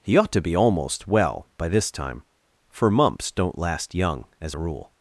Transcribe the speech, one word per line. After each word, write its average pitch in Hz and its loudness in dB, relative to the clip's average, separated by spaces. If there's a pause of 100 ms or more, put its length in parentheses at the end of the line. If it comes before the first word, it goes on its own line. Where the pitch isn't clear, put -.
He 104 2
ought 214 2
to 95 2
be 82 -2
almost 90 0
well 95 0 (100)
by 82 -4
this 101 0
time; 67 -10 (460)
for - 2
mumps 120 2
don't 92 -2
last 82 -4
young, 85 -2 (140)
as 78 -10
a 73 -8
rule." 76 -8 (100)